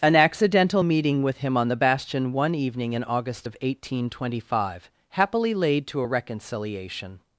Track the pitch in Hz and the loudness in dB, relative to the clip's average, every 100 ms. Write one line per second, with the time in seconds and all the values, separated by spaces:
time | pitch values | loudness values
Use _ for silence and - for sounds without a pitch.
0 | 156 160 160 - 208 190 180 202 170 156 | 6 6 6 4 2 4 4 2 2 2
1 | 151 139 135 131 139 127 120 120 131 131 | 2 2 0 -2 0 0 0 2 2 2
2 | - 139 127 135 151 165 131 120 117 117 | -2 -4 -2 0 -2 0 -4 -4 -4 -4
3 | 123 120 123 120 117 - 131 135 - 127 | -2 -4 -4 -10 -12 -6 -6 -6 -6 -4
4 | 120 - 123 117 - 113 98 87 - _ | -4 -6 -6 -6 -2 -2 -2 -8 -18 _
5 | _ - 190 233 226 208 160 143 143 143 | _ 0 0 2 -2 0 2 0 -2 -6
6 | 120 123 - 110 - 110 107 101 92 - | -2 -4 -4 -12 -8 -8 -6 -8 -10 -12
7 | 95 95 _ | -12 -16 _